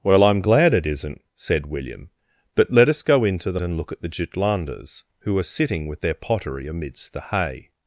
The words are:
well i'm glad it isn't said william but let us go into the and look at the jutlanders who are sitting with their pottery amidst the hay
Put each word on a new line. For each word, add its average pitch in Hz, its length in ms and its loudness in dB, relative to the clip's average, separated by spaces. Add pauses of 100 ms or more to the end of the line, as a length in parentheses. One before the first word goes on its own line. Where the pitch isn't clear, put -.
well 98 200 6
i'm 101 180 4
glad 127 320 4
it 87 120 0
isn't 76 360 -6 (140)
said 76 320 -2
william 65 420 -10 (460)
but - 160 4
let 123 180 6
us 156 120 -2
go 139 220 2
into 95 280 -2
the 90 100 -4
and 87 160 -4
look 80 160 -6
at - 100 -10
the 87 60 -8
jutlanders 85 960 -4 (160)
who 98 180 -2
are 92 60 0
sitting 87 440 -4
with 73 140 -8
their 82 120 -2
pottery 69 540 -4
amidst 78 460 -10
the 71 80 -10
hay 73 480 -6 (160)